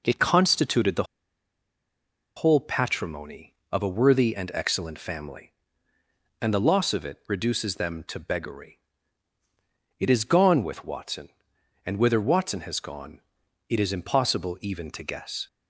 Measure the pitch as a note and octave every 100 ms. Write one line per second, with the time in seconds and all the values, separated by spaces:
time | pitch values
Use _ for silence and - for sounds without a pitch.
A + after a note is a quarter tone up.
0 | - - - F3 F#3 - D3+ B2 G2 F2
1 | F#2 _ _ _ _ _ _ _ _ _
2 | _ _ _ - D#3+ D3+ - - B2+ -
3 | E2+ D2+ D2 C#2 - _ _ F#2+ G2+ F#2
4 | C3+ C3 A#2 G2+ F#2 D#2+ - - E2 D#2
5 | - D#2+ D2 C2+ - _ _ _ _ _
6 | _ _ _ _ A2 G#2 G#2+ C#3 - G2
7 | D#2 - - G2 A2+ A2+ G#2 - F2 E2
8 | - - D#2 F2 D#2+ C#2+ C#2+ _ _ _
9 | _ _ _ _ _ _ _ _ _ _
10 | G2+ A#2+ G#2+ E3+ F#3+ D#3+ E2+ C2+ D2+ C#2
11 | - - C#2+ _ _ _ _ _ - G2
12 | A#2 A2+ G#2+ F3+ - F#2 E2 D#2+ - C#2+
13 | C#2+ D2+ _ _ _ _ _ A2 G2 F#2+
14 | - C3+ B2 G#2 F2 F2 G2+ F2+ D#2+ -
15 | D2 C#2+ - - - _